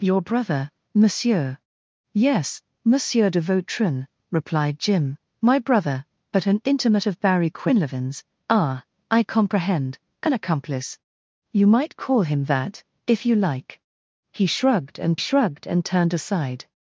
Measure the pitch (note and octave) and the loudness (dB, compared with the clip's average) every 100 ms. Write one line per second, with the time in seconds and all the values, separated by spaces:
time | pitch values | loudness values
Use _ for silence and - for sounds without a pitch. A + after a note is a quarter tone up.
0 | F#3+ F#3+ F3 A#3 G#3+ C#3 C#3 _ _ G#3 | 2 0 0 -4 0 -2 -4 _ _ 4
1 | G#3+ - A#3+ G3 C3+ C3 _ _ _ _ | 4 2 0 0 -2 -6 _ _ _ _
2 | _ G3+ C4 A#3+ C#3 - _ _ A3+ C4 | _ 0 0 0 -4 -10 _ _ 0 2
3 | - A#3+ G3+ F3 E3 F#3+ F3+ - G3+ C3 | 2 2 2 2 0 -2 -2 -2 -2 -2
4 | C3+ _ _ E3 - D#3+ D3 D3 - F#3+ | -8 _ _ -4 -2 -2 -2 -2 0 0
5 | C#3 C#3+ _ _ A#3 C4+ B3+ A#3 D#3 C3+ | 0 -6 _ _ 2 2 2 0 0 -6
6 | - _ _ G3 G3 G3+ - C#4 A#3+ G#3 | -8 _ _ -2 0 0 0 0 2 2
7 | G#3 F3+ G3 F3+ E3+ - - B3 C#3+ C3 | 0 -2 0 2 0 -2 0 0 0 -4
8 | B2+ C#3 _ _ - A3+ D3 C3 _ _ | -6 -8 _ _ 0 2 2 -2 _ _
9 | _ A3+ A3 A3+ G3+ G3 F3 E3+ C3 - | _ 0 2 0 0 0 0 -2 -2 -8
10 | _ _ D#4+ C4 - D3+ - C3 - - | _ _ -4 -2 -2 -4 -2 -8 -8 -16
11 | _ _ _ _ _ G3+ G3+ A#3 D4 - | _ _ _ _ _ 2 4 4 0 -8
12 | - C4 D#3 D3 C#3 C3+ C3+ - _ _ | -2 0 2 -2 0 -2 -2 -10 _ _
13 | - A3+ A#3+ A3 F#3 C3 - - _ _ | -2 0 2 2 2 -2 -8 -20 _ _
14 | _ _ _ - F#3 - C4 G#3+ C3+ - | _ _ _ -2 -2 2 0 0 -4 -4
15 | E3 E3 - C#4 G#3+ C#3+ - F3 - F3+ | -2 -2 0 0 0 -4 -2 -2 0 0
16 | E3+ E3+ - F#3 C3+ B2+ - _ | 0 -2 -4 -4 -2 -6 -14 _